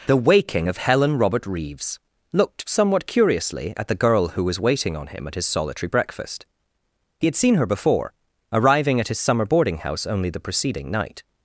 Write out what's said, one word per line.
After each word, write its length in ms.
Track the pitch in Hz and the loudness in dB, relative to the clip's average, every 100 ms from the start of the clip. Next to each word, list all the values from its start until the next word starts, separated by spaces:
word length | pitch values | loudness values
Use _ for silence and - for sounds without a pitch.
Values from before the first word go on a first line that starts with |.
| - | 2
The 100 | 135 | 2
Waking 520 | 120 202 - 85 85 | 6 4 4 -2 -2
of 100 | 92 | -2
Helen 400 | - 135 143 143 | 0 2 2 2
Robert 280 | 101 117 | 2 0
Reeves 540 | 98 87 76 71 - - _ _ _ | -4 -6 -6 -10 -12 -12 _ _ _
looked 380 | 175 202 - - | 0 0 -4 -4
somewhat 360 | - 202 196 | 0 2 0
curiously 680 | - 240 202 87 - 64 80 | 0 2 4 2 -2 -6 -8
at 140 | - 107 | -8 -4
the 60 | |
girl 340 | 98 117 110 85 | 0 4 4 2
who 160 | - | 0
was 140 | 90 87 | -2 0
waiting 360 | 113 139 95 | 0 0 -2
on 140 | 78 73 | -6 -10
him 180 | - 76 | -10 -8
at 80 | |
his 100 | 92 | -6
solitary 440 | - - 76 - 87 | -4 -2 -4 -4 -2
breakfast. 560 | 123 - - - - - _ _ _ _ _ _ _ | -2 -2 -8 -12 -12 -18 _ _ _ _ _ _ _
He 80 | |
had 100 | 165 | -2
seen 200 | - 247 | 2 2
her 120 | 208 104 | 4 2
before, 460 | 98 160 101 - _ _ _ _ | 0 2 0 -2 _ _ _ _
arriving 480 | 113 127 147 143 127 | 2 4 4 2 0
at 80 | 110 | -2
his 100 | 113 | -2
summer 280 | - 120 107 | 0 0 2
boarding 320 | 165 123 80 | 2 2 -2
house 280 | 69 76 85 | -6 -6 -4
only 220 | 101 90 | -2 -2
the 100 | 78 | -4
preceding 520 | - 90 139 98 69 | -6 -4 -4 -6 -4
night. 320 | 107 - - _ _ | -4 -4 -10 _ _